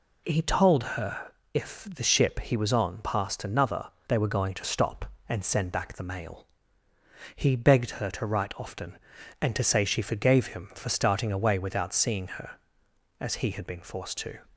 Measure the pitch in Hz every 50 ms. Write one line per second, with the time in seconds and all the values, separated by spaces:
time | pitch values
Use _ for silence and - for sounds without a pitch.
0 | _ _ _ _ _ - 147 160 - - - - 190 190 165 127 104 - - -
1 | 110 98 - - - - _ _ _ _ _ 131 - - - - - 208 175 -
2 | 120 - - - 127 - - - - - 127 107 107 104 123 117 101 85 92 107
3 | - - - 107 98 95 - - - 98 104 135 139 123 92 - - - _ _
4 | _ - 127 110 107 104 104 101 95 95 92 - - - - - 113 - - -
5 | - - - - _ - 120 101 92 - - 107 92 90 - 87 - - - -
6 | 92 90 92 90 82 80 82 - - _ _ _ _ _ _ _ _ _ _ _
7 | _ _ _ - - - - - - 143 131 120 120 143 139 123 120 - - -
8 | 107 98 - - 117 104 107 101 98 101 - - - - - - 90 85 90 -
9 | _ - - - - - - _ - 131 107 - 120 - - 110 104 - - -
10 | 104 - 113 104 - 127 131 131 113 - - 95 - - - - - 113 - -
11 | - 107 98 95 113 107 98 98 104 113 101 92 92 95 - 101 90 92 - -
12 | - 123 110 95 92 87 - - - - - _ _ _ _ _ _ _ _ _
13 | _ _ _ _ - 117 - - - 107 92 - 95 - 90 87 - - - 95
14 | 92 - - - - 95 92 - - _ _